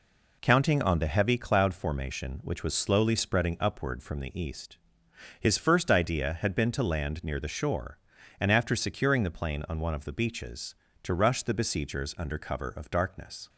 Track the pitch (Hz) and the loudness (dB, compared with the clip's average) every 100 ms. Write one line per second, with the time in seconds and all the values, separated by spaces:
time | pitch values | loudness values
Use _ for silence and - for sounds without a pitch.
0 | _ _ _ _ - 123 147 147 98 85 | _ _ _ _ 4 6 6 2 4 2
1 | 78 82 104 123 - 101 98 - 85 69 | 2 2 2 2 4 4 4 2 -4 -2
2 | 67 - 67 69 - 87 82 - - 101 | -4 -6 -8 -8 -6 -4 -4 -4 2 4
3 | 110 113 - 92 87 85 104 - 67 64 | 4 0 0 2 2 0 -2 -2 -6 -6
4 | - 73 67 87 78 - - - _ _ | -6 -6 -6 -6 -6 -8 -16 -20 _ _
5 | _ - - - 113 - - 175 - 95 | _ -20 -20 -2 0 2 4 4 6 4
6 | 87 78 67 82 101 90 113 117 107 78 | 4 -2 -2 -2 -2 0 0 0 0 0
7 | 73 76 80 73 - - 147 90 - - | 0 -4 -4 -4 -4 -4 -2 -2 -6 -16
8 | _ _ - - 98 110 - 120 101 - | _ _ -20 -2 2 4 2 -2 -2 -2
9 | 135 135 92 - 82 73 - 80 80 76 | 2 2 0 -2 -4 -4 -4 -4 -2 -4
10 | 73 71 117 - 60 58 - - _ _ | -6 -4 -4 -4 -12 -10 -14 -16 _ _
11 | - 87 107 131 - 104 113 82 71 69 | -4 2 2 2 -2 -2 -2 -2 -4 -4
12 | 71 - 80 76 - 64 65 - 76 87 | -6 -6 -6 -6 -6 -6 -6 -8 -2 -2
13 | 92 - - - - | -2 -4 -16 -16 -16